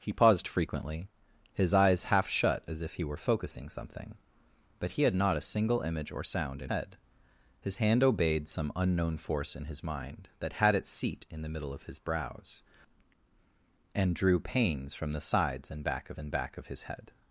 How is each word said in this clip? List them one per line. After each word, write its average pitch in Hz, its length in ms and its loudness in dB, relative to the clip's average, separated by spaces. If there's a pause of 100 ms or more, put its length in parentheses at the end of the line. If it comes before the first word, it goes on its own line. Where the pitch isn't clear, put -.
He 101 120 -6
paused 110 340 6
frequently, 78 640 -2 (440)
his 92 220 2
eyes 98 300 6
half 98 220 2
shut - 380 0
as 80 160 -6
if 80 120 -6
he 82 100 -4
were 73 140 -4
focusing 73 520 -2
something, - 480 -10 (640)
but 90 140 -4
he 147 100 0
had 120 100 4
not 92 240 4
a 73 40 0
single 110 400 0
image 78 300 -2
or - 120 -6
sound 69 400 -4
in 67 80 -6
head. - 320 -6 (640)
His 95 160 0
hand 113 240 4
obeyed 82 440 2
some 76 300 0
unknown 85 400 2
force 73 400 -4
in 73 80 -8
his 76 180 -6
mind 76 460 -8 (100)
that 80 160 -6
had 107 200 6
its - 160 0
seat - 400 -2
in 78 100 -8
the 78 80 -4
middle 73 240 -6
of 69 120 -10
his 71 140 -12
brows, - 640 -6 (1300)
and 92 200 2
drew 92 240 4
pains 76 540 -2
from 76 200 -4
the 76 80 -2
sides 71 500 0
and 76 120 -8
back 67 280 -6
of 76 100 -8
and 76 120 -8
back 69 280 -4
of - 100 -14
his - 160 -8
head. - 300 -12 (180)